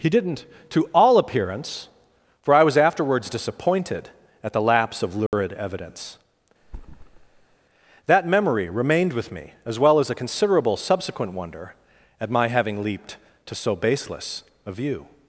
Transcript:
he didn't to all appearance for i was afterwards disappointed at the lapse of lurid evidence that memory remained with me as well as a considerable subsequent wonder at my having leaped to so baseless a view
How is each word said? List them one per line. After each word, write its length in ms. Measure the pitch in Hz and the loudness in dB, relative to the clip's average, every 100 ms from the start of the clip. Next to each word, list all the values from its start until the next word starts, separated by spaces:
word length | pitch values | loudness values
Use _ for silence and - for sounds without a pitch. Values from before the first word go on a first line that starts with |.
he 80 | 165 | 4
didn't 380 | 220 180 139 - - - | 2 0 -6 -10 -20 -2
to 180 | 160 165 | 0 2
all 240 | 170 233 233 | 6 6 6
appearance 680 | - 123 92 101 - - - _ _ _ _ _ | 4 -2 -2 -6 -10 -12 -16 _ _ _ _ _
for 140 | - | 4
i 80 | 143 | 6
was 120 | 160 | 6
afterwards 540 | 143 156 170 143 127 107 | 6 4 2 0 0 -2
disappointed 800 | 113 - - 175 190 180 87 - _ _ _ | -8 -8 -4 -2 -2 -4 -8 -10 _ _ _
at 80 | 107 | -4
the 100 | 110 | 0
lapse 420 | 107 117 113 - | 4 4 2 -4
of 120 | 101 | -6
lurid 380 | 98 107 104 92 | -2 -2 -2 -4
evidence 640 | 98 101 92 85 - - - _ _ _ _ _ - - - - - - _ _ _ _ _ _ _ - | -6 -10 -8 -12 -14 -18 -20 _ _ _ _ _ -16 -16 -20 -20 -20 -20 _ _ _ _ _ _ _ 2
that 200 | 185 170 | 2 4
memory 440 | 196 196 113 87 | 0 2 0 -2
remained 420 | 101 131 160 185 | -2 0 2 2
with 180 | 120 - | -2 -6
me 220 | 87 71 _ | -12 -16 _
as 160 | 117 113 | -8 2
well 200 | 147 156 | 4 4
as 100 | 135 | 2
a 60 | |
considerable 640 | 127 123 - 208 180 117 98 | -4 -6 -2 2 2 2 -2
subsequent 560 | - 185 - - 107 | 0 -2 -2 -8 -8
wonder 420 | 92 85 78 92 - _ _ _ _ | -6 -10 -12 -16 -20 _ _ _ _
at 100 | 107 | -2
my 160 | 117 117 | 0 2
having 380 | 123 107 104 | 0 0 -4
leaped 320 | 104 98 - - _ _ - | -4 -6 -10 -20 _ _ -14
to 100 | - | -6
so 180 | 117 | -4
baseless 680 | 92 113 135 - 80 - - _ _ | -2 -2 -2 -6 -12 -12 -14 _ _
a 60 | 101 | -14
view 380 | 95 143 104 67 _ | -8 -6 -6 -10 _